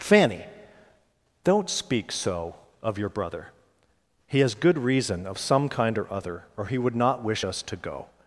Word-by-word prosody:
"Fanny, 210 -1 +6 1.0
don't 200 +2 +4
speak 200 - -1
so 85 -2 -3 0.3
of 110 -2 -3
your 100 -1 -3
brother. - - -7 0.8
He 135 - +2
has 130 -6 +4
good 170 +9 +5
reason 120 -8 0
of 95 0 -9
some 135 +8 +3
kind 115 -4 0
or 105 - -4
other, 90 -2 -7
or 105 -2 -6
he 130 - -2
would 125 -1 0
not 120 +3 +3
wish 110 -1 -1
us 95 0 -3
to - - -8
go. - - -10
120 Hz, 175 wpm, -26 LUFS, 100-135 Hz, 1.0 s, Fanny